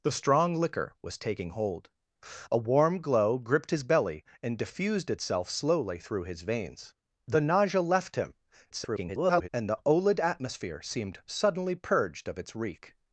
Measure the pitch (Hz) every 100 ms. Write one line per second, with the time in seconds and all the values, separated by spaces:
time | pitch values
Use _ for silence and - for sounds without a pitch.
0 | 156 135 - 143 175 165 165 - - _
1 | - - 113 95 87 110 107 85 - _
2 | _ _ - - - 120 113 135 160 180
3 | 160 120 104 127 113 147 - 160 127 160
4 | 101 80 _ - 120 117 110 - 202 104
5 | - 107 - 92 90 - 143 170 101 87
6 | - 104 87 85 85 117 85 - - _
7 | _ _ - 156 147 185 202 190 170 185
8 | - - 90 - _ - _ - - 104
9 | 87 95 180 175 90 123 104 110 - 160
10 | 196 190 170 - 127 - 95 78 - 123
11 | 98 92 - - 208 180 185 180 - 180
12 | 98 - - 90 87 110 110 78 - _
13 | _